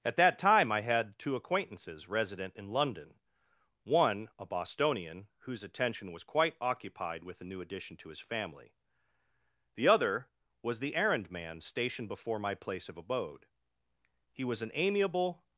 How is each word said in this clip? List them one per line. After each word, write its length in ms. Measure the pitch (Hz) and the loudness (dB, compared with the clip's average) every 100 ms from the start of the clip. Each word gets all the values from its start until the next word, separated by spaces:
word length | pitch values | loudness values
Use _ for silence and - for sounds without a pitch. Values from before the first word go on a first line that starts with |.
At 120 | 120 | 0
that 240 | 120 175 - | 6 6 6
time 320 | 190 214 135 | 6 6 6
I 100 | 107 | 2
had 380 | 113 117 110 - | 4 2 2 -6
two 160 | 143 | -4
acquaintances 720 | 127 - 185 - 104 - 78 76 | -4 0 -2 -2 -12 -12 -12 -2
resident 460 | 107 101 95 95 | 0 0 -4 -8
in 160 | - 98 | -8 -4
London. 440 | 120 147 90 76 - _ _ _ _ _ _ | 0 0 -2 -14 -20 _ _ _ _ _ _
One, 460 | - 160 135 101 107 - | 2 4 6 2 -6 -12
a 80 | |
Bostonian, 800 | 95 90 87 - 147 117 82 87 101 _ | -4 -4 -4 2 2 2 -4 -10 -14 _
whose 240 | - 117 | -10 -8
attention 480 | 98 - 123 113 98 | -8 -2 -2 -2 -10
was 120 | 82 | -12
quite 320 | - 151 165 - | -2 2 2 2
occupied 640 | 123 123 98 - 87 85 | -2 -2 -6 -6 -6 -6
with 180 | 85 - | -10 -12
a 40 | |
new 160 | 92 95 | -10 -8
addition 360 | 85 95 - 85 | -8 -8 -10 -14
to 120 | 80 | -14
his 100 | 76 | -16
family; 540 | - 117 95 67 60 _ _ _ _ _ _ _ _ _ _ | -6 -4 -4 -8 -20 _ _ _ _ _ _ _ _ _ _
the 120 | - 139 | 2 4
other 420 | 214 110 107 - _ _ _ | 6 4 0 -4 _ _ _
was 160 | 117 113 | -6 -4
the 160 | 139 | -4
errand 340 | 156 208 147 90 | 0 0 0 -2
man 320 | 87 82 82 | -10 -10 -10
stationed 480 | - - 123 - 107 | -8 -4 -4 -4 -8
before 320 | - - 110 | -8 -4 -2
my 160 | 101 | -2
place 320 | 98 - 92 - | -4 -6 -6 -8
of 100 | 85 | -14
abode. 500 | 85 127 82 69 _ _ _ _ _ _ _ _ _ | -4 -4 -4 -10 _ _ _ _ _ _ _ _ _
He 120 | - | -6
was 160 | 123 113 | -4 -2
an 100 | 113 | -2
amiable 720 | 147 190 202 196 180 180 175 _ | 0 2 2 2 2 0 -2 _